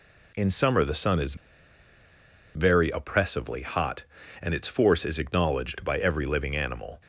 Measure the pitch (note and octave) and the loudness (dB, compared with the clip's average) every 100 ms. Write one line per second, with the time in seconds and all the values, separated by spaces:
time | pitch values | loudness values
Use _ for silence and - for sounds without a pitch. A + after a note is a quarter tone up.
0 | _ _ - - G2 - C3+ A2+ C#2+ - | _ _ -12 -2 2 4 4 4 2 2
1 | G#2+ F2 C#2 - - _ _ _ - _ | 2 0 0 -6 -14 _ _ _ -20 _
2 | _ - - - - D#2 F2+ F2 E2 - | _ -20 -20 -20 -16 0 4 4 4 -2
3 | - G#2 F#2 - A#1 B1 - - D2 - | -2 -2 0 -4 -4 -10 -6 -2 -2 -6
4 | - - - - E2+ E2 - - G#2+ E2 | -16 -20 -20 -10 -6 -4 -2 4 4 4
5 | - D#2+ C#2+ F2+ E2 C2+ B1+ - D2 D2 | 2 -2 0 0 2 0 -4 -6 -4 -2
6 | F#2 D2+ D2+ D2+ C2+ C#2+ C2 A#1+ G1+ - | -2 -2 -2 -2 -4 -4 -6 -8 -14 -16